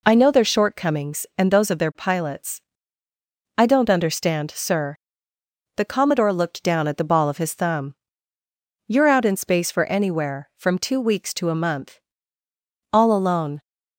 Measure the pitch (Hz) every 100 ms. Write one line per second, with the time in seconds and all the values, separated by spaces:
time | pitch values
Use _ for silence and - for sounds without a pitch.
0 | 214 233 262 214 214 - 208 - 165 151
1 | 143 151 - - 190 202 214 160 160 -
2 | - 185 156 139 - - _ _ _ _
3 | _ _ _ _ _ - 233 269 226 180
4 | 160 - 175 156 151 - - 170 143 147
5 | _ _ _ _ _ _ _ - 208 262
6 | 277 277 208 180 175 - - 165 147 147
7 | 156 165 147 143 165 - 175 160 139 -
8 | _ _ _ _ _ _ _ _ - 240
9 | 302 262 220 190 - 175 170 - - 196
10 | 196 160 147 139 - _ 185 180 - 262
11 | 226 196 - - 170 160 165 143 - -
12 | _ _ _ _ _ _ _ _ _ 214
13 | 226 208 190 175 151 147 _ _ _